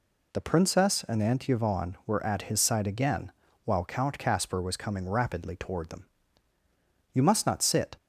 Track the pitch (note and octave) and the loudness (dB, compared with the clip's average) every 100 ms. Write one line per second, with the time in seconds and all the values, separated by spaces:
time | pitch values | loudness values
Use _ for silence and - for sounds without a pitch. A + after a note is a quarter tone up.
0 | _ _ _ G2+ - D#3+ F#3+ F#3 G3 - | _ _ _ -6 2 4 4 4 2 0
1 | - A2+ G#2 B2+ - A#2+ A2+ F#2 F2 F#2+ | -2 0 2 0 0 0 2 0 -4 -8
2 | - G#2 G#2+ G2+ - G#2+ - A2 G2+ G2+ | -4 -2 0 -4 -2 0 2 2 0 0
3 | C#3 G2+ F#2 _ _ _ - F#2+ F2+ - | -2 -2 -6 _ _ _ -2 -2 0 -2
4 | C#3 - B2+ G2+ - F#2 F2+ F#2 - G2 | -4 -2 0 0 0 -2 -4 -6 -6 -4
5 | F2+ G#2+ A#2 F2 F2+ F2+ - F2+ E2+ F2+ | -2 -2 -2 -4 -8 -10 -6 -6 -6 -12
6 | F#2 _ _ _ _ _ _ _ _ _ | -16 _ _ _ _ _ _ _ _ _
7 | _ B2+ D3+ A3 - G2 - D3+ - - | _ 2 4 4 0 0 2 0 -2 -8